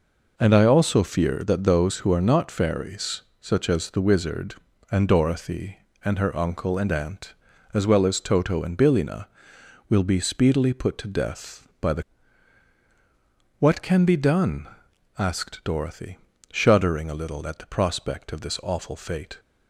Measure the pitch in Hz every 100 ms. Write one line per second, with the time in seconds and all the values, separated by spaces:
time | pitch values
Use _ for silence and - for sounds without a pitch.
0 | _ _ _ _ 113 107 110 147 160 -
1 | 90 - 76 65 98 90 98 87 92 -
2 | 101 87 95 156 - - 82 73 - 101
3 | - - _ _ - 98 - 82 - 104
4 | 95 95 82 73 92 - _ _ _ 98
5 | 98 92 80 80 - 82 90 - _ _
6 | 104 95 98 76 85 85 92 92 101 78
7 | 76 95 - _ _ _ _ 107 101 104
8 | 95 95 - 98 90 85 76 87 139 123
9 | 65 52 - _ - - - - _ 104
10 | 92 95 - - 127 135 131 127 98 -
11 | 104 95 60 - - - _ _ 87 78
12 | - _ _ _ _ _ _ _ _ _
13 | _ _ _ _ _ _ 143 - - 185
14 | 180 170 143 175 143 71 73 - _ _
15 | _ - 95 - - - - 78 78 -
16 | - 90 _ _ _ - - 104 92 78
17 | 80 76 80 76 78 - - - 90 -
18 | - - - 78 78 - - 87 - 78
19 | - 82 - - _ _